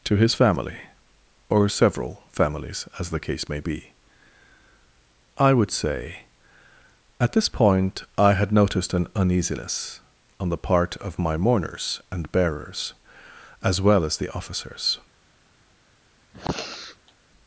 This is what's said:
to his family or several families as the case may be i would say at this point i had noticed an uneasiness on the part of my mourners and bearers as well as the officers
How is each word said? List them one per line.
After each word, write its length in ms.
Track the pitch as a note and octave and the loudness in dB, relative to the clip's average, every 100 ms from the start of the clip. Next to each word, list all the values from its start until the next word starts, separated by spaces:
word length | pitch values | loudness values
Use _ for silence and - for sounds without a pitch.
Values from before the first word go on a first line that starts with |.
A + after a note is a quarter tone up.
to 100 | - | 2
his 180 | G2+ A2+ | 4 4
family 440 | - A#2+ D#2 A1+ - - _ _ _ _ _ _ | 4 2 2 -4 -12 -18 _ _ _ _ _ _
or 200 | G#2+ G2+ | 2 2
several 540 | - A2 E2 B1+ - _ | 4 2 2 -8 -10 _
families 560 | - D#2 D2+ B1 - - - | 0 0 0 -8 -12 -12 -10
as 120 | F2 | -6
the 80 | E2 | -6
case 280 | - C#2 - | -4 -6 -4
may 120 | D2 | -6
be 340 | E2 D2 - _ _ _ _ _ _ _ _ _ _ _ _ _ _ - | -4 -6 -10 _ _ _ _ _ _ _ _ _ _ _ _ _ _ 2
i 160 | C3+ | 4
would 180 | C3 G#2 | 6 2
say 520 | - D#2 C2+ B1+ - - _ _ _ _ _ _ _ _ _ | 0 -4 -4 -8 -14 -20 _ _ _ _ _ _ _ _ _
at 140 | - | 0
this 140 | A3 | 0
point 580 | - - A2 F#2+ F#2+ - - - | -2 4 4 6 2 -4 -10 2
i 160 | G2+ | 4
had 200 | F#2+ G2+ | 4 2
noticed 400 | G#2+ G2+ F#2+ - | 4 4 0 -2
an 160 | F2+ E2+ G#2+ | -2 -2 0
uneasiness 840 | F#2 F2+ E2+ C#2 - - - - _ _ _ _ | 2 2 0 -6 -8 -10 -10 -16 _ _ _ _
on 120 | F#2 | -4
the 120 | E2 | -4
part 320 | - F2+ F2 - | 0 2 2 -4
of 220 | G2 - | -8 -2
my 180 | E2 D#2 | -2 0
mourners 640 | G#2 A#2 E2 E2+ - - _ | 2 2 0 -8 -8 -10 _
and 180 | F#2 D2+ | -8 -2
bearers 640 | F#2 F2 D2 - - - - _ - - - - - | 2 2 0 -10 -10 -12 -12 _ -20 -20 -20 -20 -4
as 200 | G#2+ F#2 | -2 2
well 240 | G2 G2+ | 4 4
as 120 | D#2 - | 2 -4
the 160 | F2 | -6
officers 680 | F2+ - - - - - - _ _ _ _ _ _ _ _ _ _ _ _ _ - - - - - - - _ _ _ _ | -8 -10 -12 -12 -8 -6 -6 _ _ _ _ _ _ _ _ _ _ _ _ _ -12 -8 -8 -10 -14 -16 -20 _ _ _ _